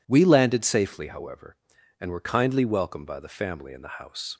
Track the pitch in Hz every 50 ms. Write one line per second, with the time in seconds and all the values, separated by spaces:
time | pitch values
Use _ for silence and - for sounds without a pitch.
0 | _ - 120 143 185 185 156 135 131 120 127 117 - - - 110 101 90 - -
1 | 76 73 - 71 71 69 65 _ - - _ _ _ _ _ _ _ _ _ _
2 | 90 90 87 87 _ - - 120 123 131 131 135 127 113 107 98 90 - - 76
3 | 71 73 71 69 73 - - - 107 92 85 73 67 67 65 65 67 69 - -
4 | 67 64 - - - - -